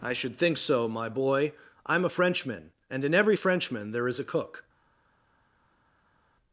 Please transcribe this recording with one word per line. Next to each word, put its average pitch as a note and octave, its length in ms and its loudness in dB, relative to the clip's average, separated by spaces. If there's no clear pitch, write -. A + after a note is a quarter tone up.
"I B2 100 -2
should B2 220 -2
think E3 220 2
so, A#2+ 300 0
my A2+ 220 -4
boy. C3+ 440 0
I'm F3 200 2
a E3 40 0
Frenchman, C#3 640 0
and C3 140 -4
in C#3+ 100 2
every G#3 220 6
Frenchman C3 600 -2
there A#2+ 140 0
is B2 120 -2
a C3+ 60 -6
cook." - 380 -4